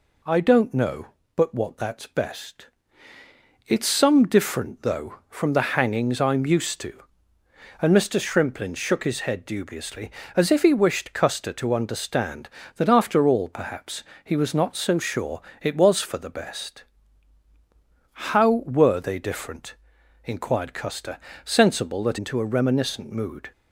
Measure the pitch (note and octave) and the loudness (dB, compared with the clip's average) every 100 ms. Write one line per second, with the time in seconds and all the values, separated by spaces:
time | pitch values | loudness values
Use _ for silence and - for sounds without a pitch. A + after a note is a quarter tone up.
0 | _ _ - E3+ F3 B3 A3 C3 G#2 C#2 | _ _ 0 2 6 4 4 0 0 -2
1 | - _ _ - E3 - - - A2 - | -12 _ _ 0 0 0 -6 -4 -8 -6
2 | - - - - - - - _ _ _ | -6 -4 -4 -8 -18 -20 -20 _ _ _
3 | - - - _ _ _ - A3+ - - | -20 -20 -20 _ _ _ -2 -2 0 2
4 | C#4 D4 A3 G#3 - - - - A#2+ D#2+ | 6 6 6 4 2 -6 -8 -6 -4 -4
5 | D2+ - _ - D3+ C#3 - - A#2+ G#2+ | -8 -16 _ -4 0 0 0 0 0 0
6 | A#2+ B2 C3+ C3+ C3+ E3 - - - - | -2 0 0 0 0 0 -2 -8 -12 -14
7 | _ _ _ _ _ _ - - D#3+ G3 | _ _ _ _ _ _ -20 -2 4 4
8 | - E3 - F3 D3 - G2 E2 - E3+ | 4 -4 0 0 0 -2 -10 -8 -4 -2
9 | C#3+ B2 - G#2 - G#2 F2+ D#2+ - - | -2 -4 -6 -6 -6 -8 -8 -12 -12 -12
10 | G#2+ - - - F3+ D4+ E4+ B3+ F#3+ - | -14 -14 -4 0 2 4 4 4 2 0
11 | - - D3 - - - B2 A#2 A2 A2 | -8 0 0 0 -8 -4 -2 -2 -2 -6
12 | - C3+ F#2 C#2+ - - - _ E3 A#3+ | -4 -4 -4 -8 -16 -20 -20 _ 4 4
13 | - D#3 D3 A#2+ F2 - F#2 - - - | 4 2 4 2 -2 -10 -12 -12 -12 -14
14 | - - - D#3 D3 D3+ F3 - - E3+ | -16 -20 -4 -2 0 0 -2 -2 -2 -2
15 | - - D2+ D2+ - - D3+ D3 F#3+ F#3 | -2 -6 -6 -10 -14 -8 -6 4 4 4
16 | - G#2 E2+ D#2+ - - - - _ _ | -4 -8 -10 -12 -12 -12 -14 -16 _ _
17 | _ _ _ _ _ _ _ _ _ _ | _ _ _ _ _ _ _ _ _ _
18 | _ - - G#3 A3+ A#3 - C3 C#3+ F2+ | _ -14 0 4 4 2 0 6 6 6
19 | F#2 F#2+ G2+ - - D#2+ - - _ _ | -4 -6 -6 -8 -10 -14 -16 -20 _ _
20 | _ _ - G#2 - A#2+ F2 - G#2 - | _ _ -10 -10 -2 -2 -2 -8 -10 -8
21 | - F2+ - - - - G#3+ - F2 F2+ | -12 -14 -16 -18 -2 4 4 2 -6 -2
22 | A2+ A2 G2+ B2 A2 B2+ B2+ C3+ C3 - | -2 -4 -4 -4 -2 0 2 0 -2 -6
23 | - A2+ G2+ D2 - _ _ | -10 -8 -8 -10 -18 _ _